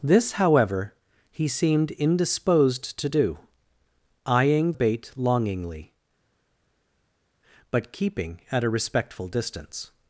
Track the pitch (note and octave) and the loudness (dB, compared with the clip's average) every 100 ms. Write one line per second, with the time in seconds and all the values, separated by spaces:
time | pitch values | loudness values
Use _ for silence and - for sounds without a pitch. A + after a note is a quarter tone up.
0 | C#3 G3+ A#3 - F#3 D3 G#2 F#2+ G2+ _ | 4 2 2 0 4 4 4 -2 -6 _
1 | _ _ _ - D3+ - E3 D#3 D#3 - | _ _ _ -6 -4 0 2 2 0 0
2 | D3+ F3 F3 - - E3 C3+ B2+ - - | 0 0 0 -2 2 4 4 2 -10 -8
3 | D3 D3+ G#2+ D2+ _ _ _ _ _ _ | -2 0 0 -2 _ _ _ _ _ _
4 | _ _ - B2 C#3 D3+ E3 C#3+ A#2 A2+ | _ _ 0 2 4 2 0 0 0 0
5 | - C3+ B2 B2 G#2+ F#2 E2+ D#2 D#2 _ | -8 -4 0 0 0 -4 -8 -12 -16 _
6 | _ _ _ _ _ _ _ _ _ _ | _ _ _ _ _ _ _ _ _ _
7 | _ _ _ _ _ _ _ B2 - - | _ _ _ _ _ _ _ -4 -4 -6
8 | G3+ - E2 F2 _ C3 A#2 A2 - B2 | -4 -4 -8 -12 _ -2 0 -2 -2 -4
9 | - - F#2 A#2+ - - D#2 - - _ | -4 -10 -6 -4 -6 -12 -14 -16 -18 _